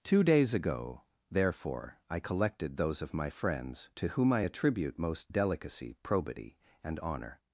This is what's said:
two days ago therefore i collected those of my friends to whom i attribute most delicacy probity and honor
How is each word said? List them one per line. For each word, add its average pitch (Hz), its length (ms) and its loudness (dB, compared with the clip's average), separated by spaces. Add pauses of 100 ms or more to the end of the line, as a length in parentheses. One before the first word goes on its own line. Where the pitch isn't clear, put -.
two 196 200 6
days 147 300 6
ago 64 500 -2 (260)
therefore 78 680 0 (100)
i 85 100 -2
collected 90 560 -2
those 78 260 -2
of 78 120 -8
my 76 160 -2
friends 65 680 -4
to 87 140 -4
whom 127 240 2
i 113 80 2
attribute 92 600 -2
most 82 340 -4
delicacy 90 720 -2
probity 62 540 -4 (260)
and 80 160 -4
honor 71 400 -6 (140)